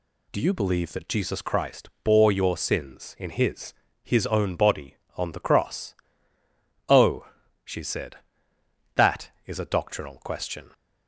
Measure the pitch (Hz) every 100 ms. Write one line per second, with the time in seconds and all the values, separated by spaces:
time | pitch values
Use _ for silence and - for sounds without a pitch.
0 | _ _ _ 101 147 190 95 90 85 92
1 | - 107 92 92 - 98 71 - - _
2 | - 107 110 98 92 87 - 90 69 67
3 | - - 90 117 117 - - _ _ _
4 | - 120 101 110 101 85 107 80 69 _
5 | _ - 87 - - 135 - - - _
6 | _ _ _ _ _ _ _ _ - 135
7 | 107 67 - _ _ _ - - 76 82
8 | 65 - _ _ _ _ _ _ _ -
9 | 107 - - _ - 85 80 90 - -
10 | 71 69 - 76 - - 69 _ _ _